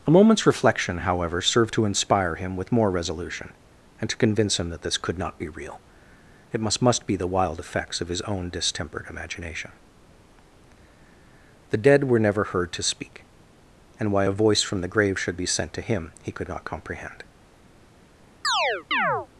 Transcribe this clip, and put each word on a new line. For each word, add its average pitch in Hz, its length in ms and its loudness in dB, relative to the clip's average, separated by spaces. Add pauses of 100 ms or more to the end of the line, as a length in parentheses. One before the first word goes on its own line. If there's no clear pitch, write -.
A 147 40 4
moment's 208 360 8
reflection, 107 520 2
however, 87 420 0
served 113 340 2
to 110 100 4
inspire 95 500 2
him 92 200 -6
with 92 160 -4
more 113 180 4
resolution, 82 640 -6 (460)
and - 100 -6
to - 80 -6
convince 107 420 2
him 85 100 -4
that 82 120 -12
this - 160 -4
could 90 220 -6
not - 180 -6
be - 100 -10
real; - 340 -14 (720)
it 120 80 -4
must 110 220 -2
must 123 240 2
be 104 100 0
the 92 140 -4
wild 90 300 0
effects - 420 -6
of 87 60 -6
his 87 140 -6
own 92 280 -4
distempered - 600 -6
imagination; 82 640 -10 (2000)
the - 80 0
dead 139 280 6
were 123 120 4
never 104 280 2
heard 90 280 -4
to 98 100 -8
speak, - 440 -8 (720)
and 104 120 -2
why 98 140 2
a 98 80 2
voice 107 320 4
from 95 200 -4
the 90 60 -6
grave 98 300 2
should 90 160 -4
be 87 100 -6
sent 85 280 -4
to 95 80 -8
him 90 320 -4 (100)
he - 80 -8
could - 160 -10
not 80 160 -10
comprehend. - 600 -12 (2250)